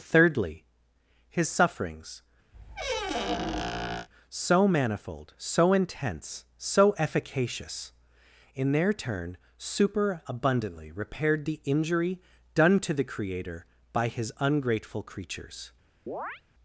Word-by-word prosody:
Thirdly, 115 - +5 0.6
His 170 -2 +1
sufferings, 85 - 0 2.1
so 180 +3 +4
manifold, 110 - -1
so 170 +3 +4
intense, 135 - -2
so 195 - +5
efficacious, 140 - -3 0.6
in 135 +1 +1
their 175 +8 +4
turn, 90 - -6 0.2
superabundantly 130 - -1
repaired 145 - -1
the 155 -1 -4
injury 170 +5 +1 0.3
done 170 +5 +7
to 170 - -1
the 140 -3 0
Creator 90 -4 -7 0.3
by 115 - +2
His 115 -1 -5
ungrateful 140 -6 0
creatures. - - -10
140 Hz, 85 wpm, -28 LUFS, 105-170 Hz, 2.1 s, done